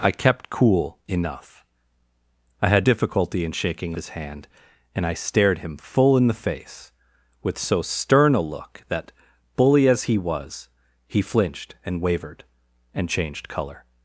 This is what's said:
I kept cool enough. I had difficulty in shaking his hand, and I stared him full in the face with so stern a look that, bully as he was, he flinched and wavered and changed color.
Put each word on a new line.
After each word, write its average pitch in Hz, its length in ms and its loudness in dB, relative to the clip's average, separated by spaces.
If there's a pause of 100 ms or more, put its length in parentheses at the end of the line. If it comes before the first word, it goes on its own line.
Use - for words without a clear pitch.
I 101 60 4
kept - 400 0
cool 92 480 2 (100)
enough. 85 560 -6 (960)
I 95 100 0
had 101 180 4
difficulty 98 640 0
in 80 80 -6
shaking 85 420 -6
his - 180 -10
hand, 73 380 -12 (460)
and 90 120 -2
I 85 60 -2
stared 98 460 0
him 80 180 -10
full 135 400 2
in 123 120 4
the 110 120 -2
face - 520 -8 (500)
with - 160 -4
so 87 240 -2
stern 143 520 2
a 98 60 2
look - 480 -10
that, - 240 -6 (440)
bully 135 300 6
as 123 180 2
he 113 120 0
was, 82 520 -6 (380)
he 104 140 0
flinched - 540 -2 (100)
and 90 160 -4
wavered 85 440 -4 (500)
and 92 120 -2
changed 78 420 -6
color. 73 360 -8 (200)